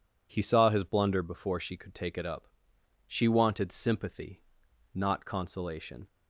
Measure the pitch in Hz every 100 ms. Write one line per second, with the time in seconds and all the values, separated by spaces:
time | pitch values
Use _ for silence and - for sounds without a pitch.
0 | _ _ _ - - 117 113 107 92 104
1 | 101 95 85 90 98 90 - 87 95 -
2 | 87 90 85 73 _ _ _ _ _ _
3 | _ - 117 113 110 104 92 - 117 110
4 | - - - 98 _ _ _ _ _ 92
5 | 98 95 - 98 87 - 87 80 - 62
6 | 98 _